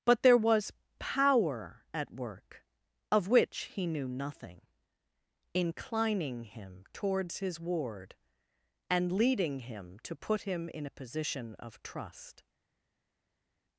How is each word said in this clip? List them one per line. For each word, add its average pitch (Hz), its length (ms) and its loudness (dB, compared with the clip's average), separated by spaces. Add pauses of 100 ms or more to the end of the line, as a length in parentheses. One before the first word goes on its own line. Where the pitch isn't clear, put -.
But 240 200 6
there 247 140 10
was 220 360 2 (240)
Power 170 960 2
at 156 180 -4
work, 110 520 -10 (480)
of 202 160 4
which - 460 2
he 185 140 -2
knew 151 200 -2
nothing, 127 540 -8 (920)
inclining 180 880 -2
him 95 500 -12
towards 190 460 -2
his 180 200 -4
ward, 139 560 -4 (720)
and 180 240 2
leading 196 500 2
him 101 380 -10
to - 160 -8
put - 260 -2
him 170 280 -4
in 151 160 -8
a 143 60 -6
position 127 680 -6
of - 280 -14
trust. - 600 -12 (1400)